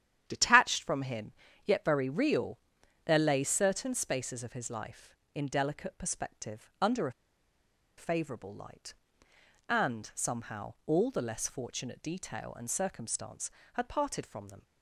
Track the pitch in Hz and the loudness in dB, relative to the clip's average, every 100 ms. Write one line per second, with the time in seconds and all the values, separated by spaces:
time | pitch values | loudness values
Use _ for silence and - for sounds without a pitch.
0 | _ _ _ - - 240 - - - 143 | _ _ _ 0 10 10 10 -2 0 -2
1 | 131 113 107 - - - - 196 - 143 | 0 -6 -8 -16 -20 -10 2 2 4 2
2 | 131 131 294 160 95 113 _ _ _ _ | 2 2 2 2 0 -8 _ _ _ _
3 | - 156 151 139 139 - 196 190 262 247 | 4 4 6 4 2 2 2 2 -4 -4
4 | - 131 - 123 120 127 117 113 110 - | -2 -2 -4 -8 -8 -8 -6 -8 -8 -14
5 | - _ _ 151 143 143 139 147 - _ | -20 _ _ -6 -2 0 0 -2 -10 _
6 | 185 - - _ 117 107 - _ 202 240 | -6 -6 -8 _ -12 -12 -16 _ 0 2
7 | 147 - _ _ _ _ _ _ _ - | -2 -6 _ _ _ _ _ _ _ -12
8 | - 170 156 117 95 104 101 - - - | -4 -2 -2 -8 -10 -12 -16 -16 -18 -18
9 | _ _ _ _ _ _ - 233 160 113 | _ _ _ _ _ _ -2 2 2 -2
10 | 107 - - 120 - 107 113 - - 160 | -8 -4 -4 -4 -6 -8 -10 -10 2 4
11 | 247 202 117 110 - - - - 127 - | 4 0 -4 -4 -6 -6 -8 -6 -8 -8
12 | 156 180 - 110 117 - 120 - 190 - | -8 -8 -8 -8 -8 -10 -6 -2 -2 -4
13 | 113 - 107 107 - - - - 247 - | -6 -6 -6 -10 -12 -12 -10 -6 -2 -2
14 | 285 - - 107 101 98 _ _ | -2 -4 -8 -12 -12 -16 _ _